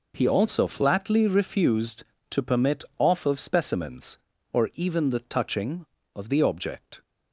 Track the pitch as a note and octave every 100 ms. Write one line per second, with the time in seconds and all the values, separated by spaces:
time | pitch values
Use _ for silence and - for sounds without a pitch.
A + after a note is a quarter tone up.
0 | _ - A#2+ B2+ A3 - F#2 - C3+ F#3
1 | - A3 G#3+ F#3+ F#3+ G3+ D#3+ A2 A2+ -
2 | - _ _ - B2+ B2 C3+ C#3+ - -
3 | D3 F3+ D3 C#3 - F3 - G2 D2+ B1
4 | - - _ _ _ B2 A2+ - F3+ E3
5 | D3 A#2+ _ - - G#2 A2 F3 D#3+ _
6 | _ - G#2+ C#3+ C3 D#2+ - C#2 _ -
7 | _ _ _